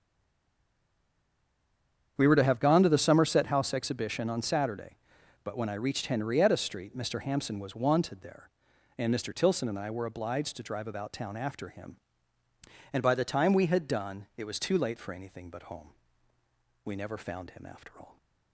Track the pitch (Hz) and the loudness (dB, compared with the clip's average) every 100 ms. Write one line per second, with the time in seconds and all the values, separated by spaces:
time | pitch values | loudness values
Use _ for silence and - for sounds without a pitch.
0 | _ _ _ _ _ _ _ _ _ _ | _ _ _ _ _ _ _ _ _ _
1 | _ _ _ _ _ _ _ _ _ _ | _ _ _ _ _ _ _ _ _ _
2 | _ - 139 147 135 120 143 165 185 147 | _ 4 6 8 6 4 6 8 8 6
3 | - 156 156 156 143 139 131 131 - 127 | 6 6 6 4 2 0 0 -4 -4 -4
4 | 110 - 113 117 - 156 131 98 92 _ | -4 -2 -2 -2 -2 0 0 -4 -12 _
5 | _ _ _ _ - 107 110 101 131 - | _ _ _ _ -10 -4 -4 -2 -2 -4
6 | - 120 107 131 202 175 - 98 95 127 | -2 -2 2 4 4 2 -2 -8 -10 -8
7 | 117 117 139 139 - 104 98 110 131 160 | -6 -6 -2 -4 -4 -8 -8 -2 2 2
8 | - 95 87 - - _ _ _ _ - | 0 -6 -16 -18 -20 _ _ _ _ -4
9 | 117 120 - - 175 185 120 101 104 113 | 0 0 -2 2 2 2 -4 -4 -6 -6
10 | 117 117 113 131 147 - 113 107 107 101 | -6 -6 -4 -2 -4 -8 -8 -6 -6 -8
11 | 104 - 107 104 139 - - - 90 85 | -10 -8 -8 -4 -6 -6 -14 -12 -16 -18
12 | _ _ _ _ _ _ - - - 135 | _ _ _ _ _ _ -20 -20 -6 0
13 | 123 127 123 139 170 190 175 180 147 120 | 2 2 0 2 4 4 4 2 0 -4
14 | 98 98 - - 107 104 - 190 120 117 | -4 -10 -14 -10 -8 -6 0 0 0 -4
15 | - 90 95 - 90 87 - 80 76 _ | -10 -10 -12 -14 -14 -14 -14 -16 -16 _
16 | _ _ _ _ _ _ _ _ - 98 | _ _ _ _ _ _ _ _ -8 -6
17 | 104 107 - 90 87 - - - - - | -6 -8 -8 -8 -10 -16 -16 -18 -20 -20
18 | - _ _ _ _ | -20 _ _ _ _